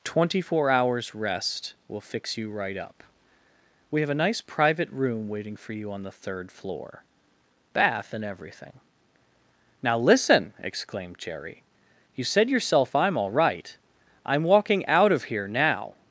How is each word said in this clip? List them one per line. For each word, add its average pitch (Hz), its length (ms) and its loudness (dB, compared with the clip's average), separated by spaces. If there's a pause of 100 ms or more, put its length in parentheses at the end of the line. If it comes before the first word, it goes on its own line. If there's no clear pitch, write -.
"Twenty 170 380 0
four 156 280 0
hours 123 460 2
rest 104 580 -6 (140)
will 104 140 -8
fix - 360 -8
you 110 140 -8
right 98 260 -8
up. - 260 -12 (880)
We 151 120 0
have 147 80 0
a 143 60 0
nice 175 260 0
private 156 500 2
room 120 360 -2
waiting 104 280 -8
for - 180 -12
you 107 180 -6
on 98 120 -8
the 95 80 -10
third 92 400 -10
floor. - 520 -10 (720)
Bath 120 400 0
and 110 100 -6
everything." 87 560 -14 (1040)
"Now 117 140 2
listen!" 135 560 4 (100)
exclaimed 90 540 -8
Jerry. 80 480 -12 (500)
"You 131 80 -4
said 214 260 4
yourself 170 460 2
I'm 165 220 2
all 98 140 -2
right. 113 460 0 (480)
I'm 147 180 0
walking 196 420 4
out 185 260 6
of 147 140 0
here 101 220 -4
now!" 113 480 -2 (160)